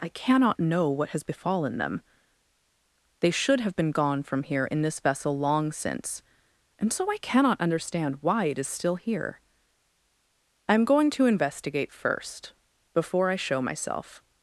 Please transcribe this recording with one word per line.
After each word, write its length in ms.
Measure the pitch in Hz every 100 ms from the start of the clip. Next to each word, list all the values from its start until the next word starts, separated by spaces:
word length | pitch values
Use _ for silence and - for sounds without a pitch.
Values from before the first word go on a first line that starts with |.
"I 80 | 170
cannot 500 | - - 262 247 -
know 300 | 165 170 156
what 200 | 139 151
has 140 | 156
befallen 540 | - 147 175 185 139 110
them. 240 | 73 87 _ _ _ _ _ _ _ _ _ _ _ _
They 120 | 175
should 280 | - - 269
have 160 | 214
been 160 | 180 160
gone 320 | 147 147 139
from 200 | 139 135
here 220 | - 139
in 160 | 131 151
this 180 | 156 -
vessel 380 | 139 139 147 143
long 340 | 143 151 156
since, 520 | 151 - 65 - - _ _ _ _ _ _
and 140 | 220
so 180 | - 381
I 60 | 415
cannot 440 | - 240 269 208
understand 580 | 170 165 - 170 151 143
why 240 | 151 220
it 140 | 165 135
is 100 | 135
still 260 | - 175
here. 460 | 180 - 202 - - _ _ _ _ _ _ _ _ _ _ _ _ -
I 60 |
am 100 | 214
going 260 | 226 285 302
to 140 | 285
investigate 680 | 254 202 143 - 147 143 -
first 640 | - 123 - - - - _ _ _ _
before 360 | 170 160 180 185
I 60 |
show 260 | 185 - 131
myself. 600 | 131 156 - - - - _ _